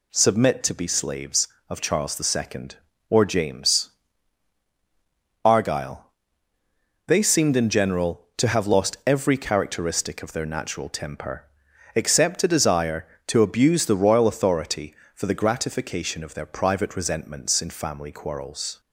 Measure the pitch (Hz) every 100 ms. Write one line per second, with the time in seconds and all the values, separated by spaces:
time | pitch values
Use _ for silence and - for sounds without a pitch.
0 | _ - 127 101 127 - - 90 87 -
1 | 73 69 69 - - _ _ 87 - 82
2 | 73 - - - 71 64 65 - _ _
3 | _ 110 104 90 76 65 - - - _
4 | _ _ _ _ _ _ _ _ _ _
5 | _ _ _ _ 110 113 92 76 65 67
6 | _ _ _ _ _ _ _ _ _ _
7 | - 175 208 - 151 127 113 107 95 90
8 | 87 80 _ - 117 117 101 98 95 -
9 | - 139 139 135 - 101 82 - 85 -
10 | - 78 78 82 78 78 - - 71 -
11 | 76 73 - 67 _ _ _ _ - 113
12 | - - 170 180 185 165 113 85 82 80
13 | - _ - 120 101 110 143 170 - 98
14 | 101 113 110 - 101 85 76 - 73 _
15 | _ - 98 92 107 123 127 - - 90
16 | 87 82 78 - 76 - 95 95 104 -
17 | 87 80 - 73 60 - 85 - 80 73
18 | 73 - 82 71 67 - - - _